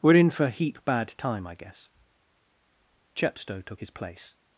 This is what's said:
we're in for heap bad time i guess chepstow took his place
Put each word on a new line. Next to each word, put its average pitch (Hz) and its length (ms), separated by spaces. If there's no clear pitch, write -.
we're 160 140
in 170 140
for 147 200
heap 151 360
bad 120 320
time 107 280
i 85 100
guess - 360
chepstow - 480
took - 180
his 101 120
place - 440